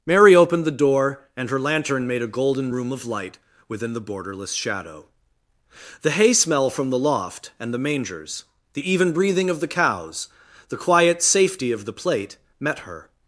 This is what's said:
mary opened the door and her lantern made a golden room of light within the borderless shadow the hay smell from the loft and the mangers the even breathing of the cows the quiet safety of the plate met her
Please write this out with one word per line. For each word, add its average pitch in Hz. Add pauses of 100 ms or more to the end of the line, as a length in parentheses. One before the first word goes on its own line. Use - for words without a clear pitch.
mary 190
opened 170
the 156
door 139 (160)
and 127
her 135
lantern 143
made 123
a 117
golden 131
room 123
of 120
light 101 (300)
within 113
the 117
borderless 98
shadow 85 (960)
the 156
hay 214
smell 143
from 135
the 127
loft 123
and 117
the 120
mangers 117 (280)
the 151
even 180
breathing 185
of 160
the 170
cows 101 (400)
the 127
quiet 170
safety 185
of 113
the 107
plate 120 (220)
met 147
her 82 (180)